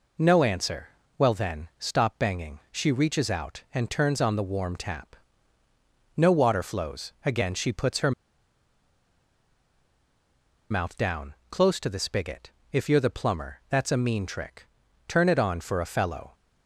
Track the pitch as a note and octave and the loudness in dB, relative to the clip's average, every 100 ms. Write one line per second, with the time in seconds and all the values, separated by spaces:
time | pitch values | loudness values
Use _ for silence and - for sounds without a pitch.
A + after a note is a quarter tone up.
0 | _ - D#3+ F3 B2+ F2+ - - - _ | _ 0 6 6 4 2 -4 -6 -12 _
1 | _ - C3+ G#2+ F#2+ D#2 D#2+ _ - - | _ 2 2 4 -2 -4 -12 _ -2 2
2 | A2+ _ A2+ F2+ D#2 C#2+ _ - D#3 B2+ | 2 _ -2 -2 -8 -14 _ -2 0 2
3 | D#3 D#3 A#2 F2 D2 - _ - A#2 - | 0 0 -2 -4 -6 -14 _ -4 -4 0
4 | D3 C#3 A#2+ G#2+ F#2+ G2 F2+ F2 - D#2+ | 0 2 0 0 -2 -4 -4 -6 -8 -10
5 | - - _ _ _ _ _ _ _ _ | -12 -20 _ _ _ _ _ _ _ _
6 | _ - E3+ E3 A#2+ G2 - G#2 D#2 - | _ 2 4 6 4 2 -2 -6 -6 -8
7 | - _ D3 A#2 F#2+ F2+ B2+ - C3+ - | -16 _ -4 -2 -2 -2 -4 -2 -2 0
8 | C#3+ B2+ _ _ _ _ _ _ _ _ | 0 -2 _ _ _ _ _ _ _ _
9 | _ _ _ _ _ _ _ _ _ _ | _ _ _ _ _ _ _ _ _ _
10 | _ _ _ _ _ _ _ G2+ E2+ - | _ _ _ _ _ _ _ -4 -4 -4
11 | G2 D#2+ C#2+ - _ - F#3+ - - F#2+ | -4 -4 -10 -18 _ 2 2 2 -6 -6
12 | - G#2 F2 - - _ _ C#3 - D3 | -4 -4 -6 -12 -18 _ _ -4 2 2
13 | B2 - B2 F2+ C2+ - _ C3+ - B2+ | 2 -2 -2 -2 -6 -14 _ -2 0 0
14 | B2 A2 F#2 - D2 - _ _ _ _ | 0 -2 -4 -8 -10 -14 _ _ _ _
15 | - E3+ F3 D3 G#2 F2 - F#2+ E2 - | -2 2 4 4 2 -2 -2 -2 -2 -2
16 | F#2 C#2+ C2 _ _ _ | -2 -4 -14 _ _ _